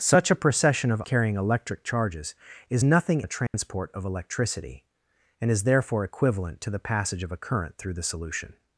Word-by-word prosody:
Such 180 +1 +6
a - - +7
procession 145 -4 +4
of 110 -2 +1
carrying 110 -3 +1
electric 115 +5 -1
charges 95 -10 -3 0.3
is 125 +1 +2
nothing 165 +1 +4
a - - -9
transport 105 -5 -4
of 100 -1 -7
electricity, 95 +5 -4 0.6
and 115 - 0
is 110 -4 +3
therefore 130 -4 +3
equivalent 95 - -1
to - - -5
the 100 -1 -5
passage 100 -4 -2
of 90 - -7
a 90 - -7
current - - -4
through 95 - -6
the 85 0 -8
solution. 85 -1 -5
110 Hz, 180 wpm, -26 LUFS, 95-125 Hz, 0.6 s, a